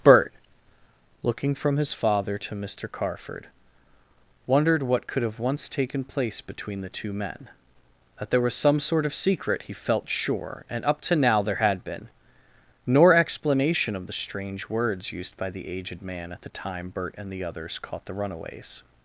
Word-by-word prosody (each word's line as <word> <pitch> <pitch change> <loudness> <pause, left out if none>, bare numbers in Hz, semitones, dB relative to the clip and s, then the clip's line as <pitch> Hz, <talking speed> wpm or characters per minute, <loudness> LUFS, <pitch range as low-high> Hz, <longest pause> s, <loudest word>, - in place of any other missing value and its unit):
Bert, - - +9 0.9
looking 130 +4 0
from 140 +1 0
his 150 -1 +5
father 100 -2 0
to 105 - -7
Mister 100 0 -5
Carford, - - -7 1.0
wondered 150 +4 +4
what 125 -2 0
could 135 - -2
have 115 -1 -3
once 130 +5 -1
taken 135 -1 -2
place 130 -4 -2
between 100 -2 -8
the 95 - -8
two 105 +1 -6
men. 100 -6 -7 0.7
That - - -8
there 125 - +4
was 120 -1 +1
some 145 +2 +5
sort 155 +1 +2
of 150 - 0
secret 195 -1 +4
he - - -8
felt - - -1
sure, - - -2
and 120 -1 -5
up 150 +1 +1
to 175 - +3
now 120 -7 +4
there 100 -1 -2
had 100 -4 +2
been - - -9 0.8
nor 155 +8 +9
explanation 150 -6 +3
of 90 -1 -7
the - - -10
strange 95 -1 -4
words 110 -4 -2
used 90 +1 -8
by 95 - -5
the 95 0 -10
aged 90 -1 -7
man 90 -2 -9
at - - -13
the - - -13
time 90 -1 -8
Bert 90 -3 -6
and 100 -2 -10
the 95 0 -7
others 85 -2 -6
caught - - -10
the - - -9
runaways. 100 -5 -6
110 Hz, 180 wpm, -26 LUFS, 95-140 Hz, 1.0 s, Bert